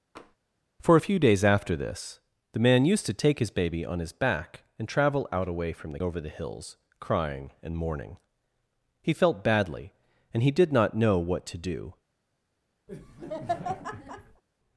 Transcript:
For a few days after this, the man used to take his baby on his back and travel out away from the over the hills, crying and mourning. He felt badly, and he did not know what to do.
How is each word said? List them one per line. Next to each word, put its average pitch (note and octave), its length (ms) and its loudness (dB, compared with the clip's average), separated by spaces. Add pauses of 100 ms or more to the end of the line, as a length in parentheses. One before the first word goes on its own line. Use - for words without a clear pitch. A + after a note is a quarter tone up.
(800)
For E3+ 160 6
a D#3+ 40 8
few G3 200 0
days G#2 240 6
after G2+ 320 4
this, - 460 -8 (320)
the A2 80 -4
man B2+ 240 6
used G3+ 220 2
to A2 60 -2
take C#3+ 280 0
his G#2+ 100 0
baby E2+ 340 -2
on E2+ 140 -4
his D#2+ 140 -6
back F#2+ 500 -4 (160)
and A2+ 100 -6
travel C#3+ 440 0
out F#2 160 -2
away E2+ 240 -4
from - 180 -12
the C#2+ 120 -10
over F2 160 -2
the D2+ 100 -8
hills, A#1 480 -12 (220)
crying C#2+ 540 -4 (100)
and E2 140 -6
mourning. D#2 420 -6 (840)
He E3 120 -2
felt D3+ 320 2
badly, F#2+ 480 0 (400)
and A#2 100 0
he C#3 80 4
did D#3 220 4
not A2 220 4
know G#2+ 240 4
what E2+ 280 -2
to - 100 -12
do. E2 380 -8 (2750)